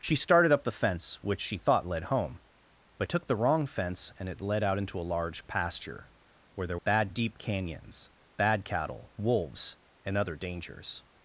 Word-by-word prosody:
She 155 - +3
started 170 +3 +7
up 145 -1 +6
the 120 - -1
fence 100 -5 0
which - - -2
she - - 0
thought - - +4
led 85 -2 -3
home, - - -1 0.6
but - - -2
took 175 0 -1
the 130 - +3
wrong 140 +7 +3
fence 90 -9 -1
and 95 -1 -7
it 90 - -9
led 105 +2 0
out 100 -1 +2
into 100 -1 -4
a 85 0 -5
large 85 -1 -3
pasture - - -3 0.5
where 90 -1 -4
there 85 -1 -3
bad 100 -2 +3
deep 115 +4 -2
canyons, 95 - -4 0.3
bad 105 -1 +3
cattle, - - -5
wolves, 105 - 0 0.3
and 95 +1 -2
other 90 -5 0
dangers. 90 +1 -6
100 Hz, 180 wpm, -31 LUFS, 90-115 Hz, 0.6 s, started